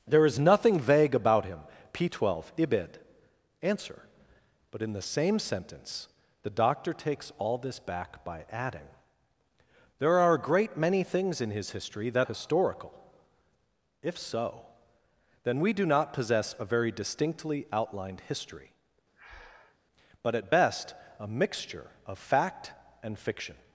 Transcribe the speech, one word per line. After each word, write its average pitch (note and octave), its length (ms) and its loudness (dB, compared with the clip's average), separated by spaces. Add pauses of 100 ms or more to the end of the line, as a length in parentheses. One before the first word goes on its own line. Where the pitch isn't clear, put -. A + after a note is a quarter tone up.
There D#3 180 8
is C3+ 140 2
nothing G3 400 6
vague C#3+ 340 6
about A2 320 4
him." F2+ 140 -10 (340)
(P. E3+ 160 0
Twelve, F2+ 460 -2
Ibid.) A#2+ 420 0 (640)
ANSWER: - 460 -6 (640)
But A2 100 -8
in A2 120 -4
the G2+ 80 -6
same F3+ 360 0
sentence - 720 -8 (340)
the - 80 -8
doctor A#2 420 2
takes - 460 -6
all A2+ 220 -2
this B2+ 200 -8
back - 460 -8
by E3+ 260 -10
adding: A2 360 -8 (1120)
"There D#3+ 180 4
are F3 160 6
a C#3+ 80 2
great F#3 340 2
many F3+ 280 2
things F3+ 360 0
in A2 120 -2
his G2+ 200 -6
history G#2 380 -6
that B2 180 2
historical." B2+ 760 -2 (1000)
If E3+ 180 -6
so, - 480 -6 (760)
then B2 180 0
we G#3 140 2
do G3 100 0
not D3 300 2
possess A2+ 440 0
"a A2 60 -6
very A#2 260 0
distinctly D3+ 800 -6
outlined G2 500 -6
history," - 520 -10 (1500)
but A2+ 100 0
at G2 180 -2
best D#3 460 2 (240)
a G#2 80 -8
mixture A2 640 -4 (160)
of F#2+ 100 -10
fact - 540 -2 (320)
and G#2+ 160 -10
fiction. - 380 -8 (180)